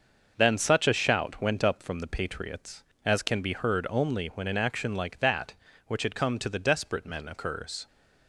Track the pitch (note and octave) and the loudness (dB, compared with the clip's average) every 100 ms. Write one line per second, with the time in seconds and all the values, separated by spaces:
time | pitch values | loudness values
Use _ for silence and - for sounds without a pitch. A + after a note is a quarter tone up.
0 | _ _ _ - A2+ G#2+ - D#3 - A#2+ | _ _ _ 4 4 4 4 4 6 2
1 | - G#2+ D#2 - G#2 G#2+ G#2+ - - F2 | 4 2 0 -2 0 4 2 2 -6 -6
2 | E2 - F#2 - E2+ - - - _ _ | -4 -4 -4 -6 -8 -8 -12 -18 _ _
3 | G#2+ G#2 - G#2+ F#2+ F2 A#2+ F#2+ F2 A#2 | 2 2 2 0 0 -2 0 0 0 0
4 | D3+ A2+ E2 - F#2+ G2+ A#2 - A#2+ G2 | 0 -2 -6 -4 -2 0 0 -2 -4 -4
5 | F2+ - C3 F#2 - - - - _ A2+ | -4 2 2 2 -6 -16 -20 -20 _ -2
6 | A2 - B2+ A#2+ A2 G2 G#2 D#3 - F#2 | -2 0 0 0 -4 -2 0 0 -2 -6
7 | E2+ E2 D2+ E2 F2 D2 - - - _ | -6 -10 -10 -8 -8 -8 -10 -12 -14 _
8 | _ _ | _ _